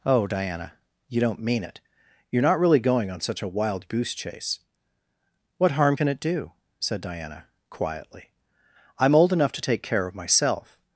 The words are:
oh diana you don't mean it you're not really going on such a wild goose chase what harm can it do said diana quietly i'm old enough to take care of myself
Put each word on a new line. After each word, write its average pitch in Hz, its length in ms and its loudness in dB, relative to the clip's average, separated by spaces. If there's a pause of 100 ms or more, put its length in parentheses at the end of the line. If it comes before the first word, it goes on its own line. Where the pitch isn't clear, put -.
oh 127 220 4
diana 92 460 -6 (340)
you 117 140 -2
don't 117 180 0
mean 113 240 -2
it - 180 -14 (500)
you're 123 120 2
not 160 180 2
really 170 200 6
going 120 300 0
on 90 100 -8
such - 220 -6
a 104 60 -6
wild 98 400 -4
goose 117 260 -4
chase - 460 -10 (960)
what 180 140 4
harm 143 240 4
can 143 160 0
it 143 100 -4
do 151 340 -6 (260)
said 101 220 -6
diana 80 460 -10 (220)
quietly - 600 -8 (680)
i'm 139 160 6
old 175 180 6
enough 156 200 2
to - 80 -12
take 120 220 0
care 98 240 0
of 90 80 -10
myself 95 640 -2 (160)